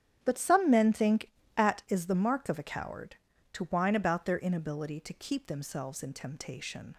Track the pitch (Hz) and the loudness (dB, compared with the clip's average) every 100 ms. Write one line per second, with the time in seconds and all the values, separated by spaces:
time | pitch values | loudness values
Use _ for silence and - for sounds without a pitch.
0 | _ _ - - - 370 359 226 220 - | _ _ -2 -2 4 6 8 6 6 4
1 | 214 214 - _ _ - 214 - - 190 | 2 2 0 _ _ 4 4 4 -4 -4
2 | 170 185 214 262 - 151 - - - - | 0 0 2 0 -2 -6 -6 -8 -8 -10
3 | - - _ _ _ - 175 175 190 214 | -14 -18 _ _ _ -10 -4 0 2 2
4 | 180 175 - 180 185 175 156 147 151 151 | 0 -2 -2 -2 -2 -2 -4 -6 -6 -10
5 | - - - 277 - 147 143 156 131 139 | -12 -16 -6 -6 -6 -8 -6 -8 -8 -10
6 | 135 139 127 147 - 135 - - 82 | -12 -10 -12 -12 -12 -10 -12 -12 -14